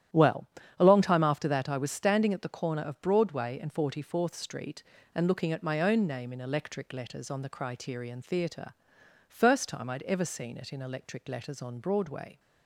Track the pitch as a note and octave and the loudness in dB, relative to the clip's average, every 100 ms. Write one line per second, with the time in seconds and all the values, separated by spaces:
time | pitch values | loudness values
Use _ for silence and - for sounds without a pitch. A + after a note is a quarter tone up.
0 | _ E3 C#3+ - - - - - F3+ G3+ | _ 6 6 4 -12 -20 -20 6 10 10
1 | F#3 E3+ D#3 C#3+ D#3 C#3 C3 C#3 C#3+ - | 8 4 4 2 0 0 0 -2 -2 0
2 | G3 G#3+ G#3+ F#3 - - E3+ D#3 D#3+ C#3 | 2 4 2 -2 -6 -4 -2 -2 -4 -6
3 | F3 G#3 G#3+ C#3+ A#2+ C3+ D#3 - D3 D3+ | 2 2 2 -2 -6 -6 -6 -2 -2 -4
4 | C#3 F3 E3+ - - - - - _ - | -4 -2 -4 -6 -12 -10 -10 -12 _ -20
5 | _ - F3 F3+ E3 D#3+ D#3 D3+ F3+ A3+ | _ -2 0 0 0 -2 -2 0 2 2
6 | F#3 B2+ B2 B2+ B2+ D3 - - - C3 | 0 -4 -8 -8 -4 -4 -4 -12 -8 -10
7 | A#2 - B2 C3+ C3+ - C3 B2 - B2 | -8 -12 -8 -8 -8 -8 -8 -8 -8 -8
8 | A#2+ B2 - F3+ E3+ - - - _ _ | -8 -12 -4 -2 -2 -6 -14 -16 _ _
9 | - _ _ - A#3 C4+ - - A#2+ C3 | -20 _ _ 4 4 4 -2 -8 -6 -6
10 | - F#3 F3 - A#2+ A#2+ C3 C#3+ C3 C3 | -2 -2 -2 -4 -10 -10 -10 -10 -8 -10
11 | - B2+ - B2 C3 C#3+ B2 A#2+ F3 G3+ | -10 -12 -8 -8 -8 -10 -8 -6 -2 -2
12 | D#3+ C3 - - _ _ | -2 -8 -10 -16 _ _